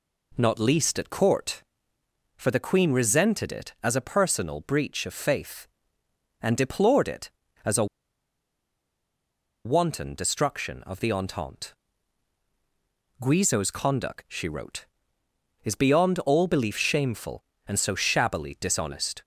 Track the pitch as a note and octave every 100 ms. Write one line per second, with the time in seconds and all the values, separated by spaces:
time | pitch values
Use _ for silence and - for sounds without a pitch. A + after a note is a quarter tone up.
0 | _ _ _ - A#2 - A2 D#3 - -
1 | - - F#3+ C#3 - - _ _ _ _
2 | _ _ _ _ C3+ A#2+ - F#3+ F3 B2+
3 | A#2 C3+ G#3 G#3 G2 G#1 - _ A2+ B2+
4 | - G3+ F#3 - E2+ D2 - C#3+ C3+ -
5 | F#2+ - - C3+ - - - _ _ _
6 | _ _ _ _ A2+ A#2 C3 - G3+ C4+
7 | C3 - - _ _ _ - G#2+ G#2 _
8 | _ _ _ _ _ _ _ _ _ _
9 | _ _ _ _ _ _ A2 D#3 F3 -
10 | C#2 C#2+ F#2 - C#3+ - - B1+ - F#2+
11 | A#2 G2 F#2+ - C#2+ - - _ _ _
12 | _ _ _ _ _ _ _ _ _ _
13 | _ _ B2 E3+ G3+ A2+ F#2 - C#3 C3+
14 | - - _ - F2 D2 G#1+ - - _
15 | _ _ _ _ _ _ A#2 G2+ C3+ D3
16 | F#3 F3 - D3+ F3+ D#3+ A2 - - D3+
17 | C3+ A2 - A#1 _ _ - G2+ - F#2
18 | - - A#2 F2+ C#2+ C#2+ F#2 - D#2 C#2
19 | - -